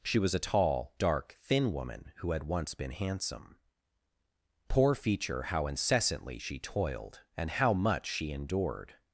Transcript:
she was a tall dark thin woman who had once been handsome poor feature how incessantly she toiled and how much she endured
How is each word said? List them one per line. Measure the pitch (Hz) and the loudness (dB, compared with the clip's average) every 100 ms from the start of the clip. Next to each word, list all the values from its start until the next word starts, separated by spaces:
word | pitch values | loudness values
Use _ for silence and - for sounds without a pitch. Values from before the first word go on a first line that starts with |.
she | - 120 | 2 2
was | 95 | 4
a | 90 | 2
tall | - 104 87 65 58 _ | 2 4 4 2 -4 _
dark | 92 73 - - | 2 2 -2 -20
thin | - 139 131 | 0 2 2
woman | 73 64 53 - - | -2 -6 -10 -16 -6
who | 87 | -2
had | 80 | -2
once | 73 87 76 | 0 -2 -2
been | - 67 | -6 -8
handsome | - 95 95 - 58 - - _ _ _ _ _ _ _ _ _ _ _ | -4 -4 -4 -6 -10 -14 -20 _ _ _ _ _ _ _ _ _ _ _
poor | 131 139 | 4 6
feature | 139 110 101 - 64 | 4 0 0 -2 -4
how | - 85 73 | -2 -2 0
incessantly | 73 - 123 - 73 - 62 | -2 0 2 2 -2 -8 -10
she | - 67 | -8 -8
toiled | - 104 82 58 53 - _ - | -6 -2 -2 -2 -10 -16 _ -8
and | 80 | -6
how | - 131 | 2 2
much | 98 107 98 - | 4 2 0 -4
she | - 78 | -6 -4
endured | 71 71 95 87 50 - - _ | -6 -2 0 -2 -4 -12 -20 _